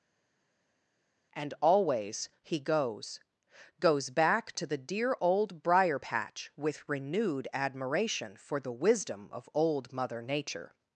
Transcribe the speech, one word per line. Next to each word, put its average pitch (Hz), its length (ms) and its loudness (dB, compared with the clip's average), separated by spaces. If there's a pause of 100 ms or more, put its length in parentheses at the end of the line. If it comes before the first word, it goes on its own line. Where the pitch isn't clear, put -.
(1300)
And 147 280 -6
always 147 680 2 (120)
he 165 180 -4
goes 135 600 -2 (600)
goes 143 300 4
back 165 440 2
to - 120 -6
the 143 140 -4
dear 214 420 -2
Old 185 400 0
Briar 175 380 4
patch - 580 -6
with 143 320 -4
renewed 143 680 -2
admiration 135 840 -2
for 143 240 -6
the 131 120 -8
wisdom 131 600 0
of 120 200 -12
Old 147 380 0
Mother 123 300 -4
Nature. 127 520 -6 (240)